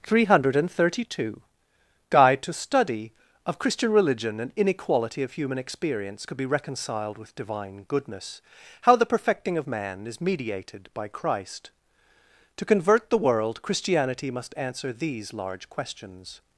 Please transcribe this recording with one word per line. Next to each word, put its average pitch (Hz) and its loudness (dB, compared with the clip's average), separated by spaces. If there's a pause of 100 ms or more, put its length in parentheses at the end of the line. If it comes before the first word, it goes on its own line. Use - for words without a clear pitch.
Three 226 4
hundred 147 6
thirty 175 0
two 110 -6 (680)
GUIDE 135 8
TO 175 -8
STUDY 123 -2 (320)
OF - -4
CHRISTIAN 233 0
RELIGION 117 2
and 120 -6
inequality 170 0
of 131 -4
human 131 -4
experience 107 -6
could - -12
be 131 -4
reconciled 117 -4
with 110 -18
divine 101 -8
goodness, 135 -6 (420)
how 247 8
the 226 2
perfecting 214 -2
of 143 -4
man 101 -6
is 117 -10
mediated 110 -6
by 107 -8
Christ. - -6 (880)
To - -4
convert 208 4
the - 4
world 113 2
Christianity 139 -2
must 123 -8
answer 131 -6
these 113 -6
large 95 -8
questions. 95 -12 (200)